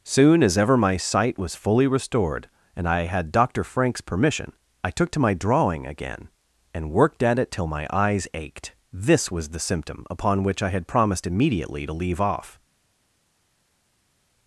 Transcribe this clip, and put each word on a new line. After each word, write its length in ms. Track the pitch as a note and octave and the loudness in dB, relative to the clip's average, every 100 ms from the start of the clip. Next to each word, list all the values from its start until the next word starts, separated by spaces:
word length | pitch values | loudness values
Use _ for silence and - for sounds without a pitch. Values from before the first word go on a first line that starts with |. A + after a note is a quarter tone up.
Soon 380 | - - D3 E3+ | 0 6 6 8
as 160 | A2+ F2+ | 6 4
ever 200 | G#2 B2+ | 4 4
my 200 | G2 F#2 | 4 0
sight 400 | - G2 A#2 - | 0 0 0 -2
was 160 | F2 | -8
fully 320 | - G2+ A2+ | -4 2 4
restored, 640 | C3+ C3 - B2 E2+ B1+ - _ _ | 4 0 -2 -2 -2 -4 -10 _ _
and 140 | - F2 | -6 -2
I 140 | F2 | -2
had 280 | E2+ F#2 D#2+ | -2 -4 0
Doctor 320 | A2+ B2+ - | 0 0 -2
Frank's 380 | F2+ - B2+ A#2 | -4 -2 -2 -2
permission, 520 | - F2 D3 - - _ _ _ | -6 0 0 0 -10 _ _ _
I 60 | F#2 | -8
took 220 | - F3 | -2 -2
to 80 | D#3 | 0
my 160 | A#2+ | 0
drawing 500 | F#2 F#2+ C#3 A#2+ D#2 | 0 0 2 2 -2
again, 440 | C2 D#2 C2+ G#1 - _ _ _ _ | -8 -10 -10 -10 -16 _ _ _ _
and 180 | - D#2 | -8 -2
worked 300 | E2+ D3+ _ | 2 2 _
at 160 | A#2 A#2+ | 0 2
it 140 | A#2+ | -2
till 160 | - E2 | -4 -4
my 180 | D2+ D2+ | -4 -2
eyes 340 | F#2+ G#2 G2+ - | 0 0 0 -4
ached. 400 | D#2+ D2 - - _ _ | -10 -12 -14 -20 _ _
This 380 | F#2 A2+ D#3+ - | -6 2 2 2
was 200 | F2 D2+ | -6 -6
the 100 | E2 | -8
symptom 460 | - F2+ - - - | -4 -4 -4 -14 -12
upon 340 | F2+ G#2+ G2 | -4 0 2
which 200 | G2 G2 | 0 -2
I 60 | F#2+ | -2
had 180 | F#2 E2+ | -4 -2
promised 400 | B2+ G#2+ F#2 F2+ | 0 0 0 -4
immediately 580 | F2+ D3+ F#2+ B1+ D2 | 0 0 0 -4 -8
to 100 | C#2+ | -8
leave 280 | D#2+ F2+ E2+ | -6 -4 -2
off. 380 | G2+ - - - _ _ _ _ _ _ _ _ _ _ _ _ _ _ _ _ _ _ | -2 -4 -10 -20 _ _ _ _ _ _ _ _ _ _ _ _ _ _ _ _ _ _